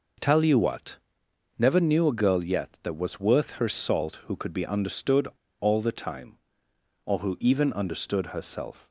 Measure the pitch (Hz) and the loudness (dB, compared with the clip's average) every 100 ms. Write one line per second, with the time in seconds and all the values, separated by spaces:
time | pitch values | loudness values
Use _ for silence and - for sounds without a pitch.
0 | _ _ - 156 156 131 80 64 - - | _ _ 2 2 4 4 2 -2 -14 -18
1 | _ _ _ _ _ - 123 170 165 151 | _ _ _ _ _ 0 2 4 2 2
2 | 165 113 101 92 87 90 71 _ 90 80 | 2 2 2 2 0 -4 -4 _ -10 -4
3 | 87 - 98 135 147 - 113 - - 90 | -6 -2 2 2 0 -4 0 4 4 2
4 | 78 - - 98 92 85 90 104 95 - | -2 -8 -8 -6 -4 -6 -4 -2 -2 -2
5 | - 135 131 _ _ _ 107 110 113 - | 2 0 0 _ _ _ 0 0 -2 -4
6 | - 101 117 _ _ _ _ _ _ _ | -10 -10 -14 _ _ _ _ _ _ _
7 | - 98 98 90 120 135 147 101 95 80 | -4 -2 -2 0 0 2 0 -2 -4 -4
8 | - 98 90 87 - - 58 - _ | -2 -2 -2 -8 -8 -8 -10 -14 _